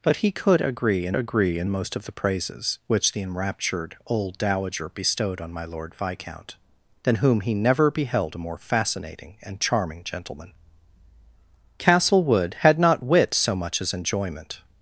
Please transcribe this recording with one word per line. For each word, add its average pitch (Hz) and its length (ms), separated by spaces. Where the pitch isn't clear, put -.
But 160 140
he 208 140
could 185 300
agree 110 440
in 92 120
agree 104 460
in 92 120
most 95 260
of 101 100
the - 60
praises - 760
which - 260
the 104 80
enraptured 92 840
old 101 300
dowager 95 520
bestowed 92 520
on 82 120
my 82 120
Lord 82 300
Viscount, 92 640
than 117 140
whom 113 240
he 107 120
never 127 380
beheld 117 440
a 85 40
more 82 180
fascinating 87 840
and 98 200
charming 85 420
gentleman. 78 500
Castlewood 165 840
had 156 180
not 170 240
wit 143 320
so - 200
much 85 260
as 92 120
enjoyment. 90 680